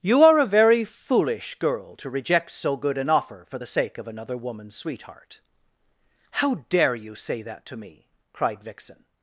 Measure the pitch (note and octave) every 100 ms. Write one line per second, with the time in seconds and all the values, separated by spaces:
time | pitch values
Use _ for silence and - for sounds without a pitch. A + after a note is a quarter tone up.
0 | F3+ B3+ D#4+ D#4 B3 G#3 A3 A#3 A3 -
1 | - B3 C#3+ A2+ - - D#3+ A#2 F2+ -
2 | C#3 C3 C3 C#3 - - D#3 C3+ C#3+ C3+
3 | C3+ D#3 - G2 - B2+ A#2+ E3+ A#2 -
4 | A2 A2 A2+ B2 A#2+ A2 G#2+ - E3 A#2+
5 | - - _ - _ _ _ _ _ _
6 | _ _ _ - C#4+ G3+ - F3 D3 A#2+
7 | G#2+ G#2+ - A#2+ A2 G#2+ - A#2+ G2+ D#2
8 | _ _ _ - B2+ G#2 G#2 G#2 - F#2+
9 | _ _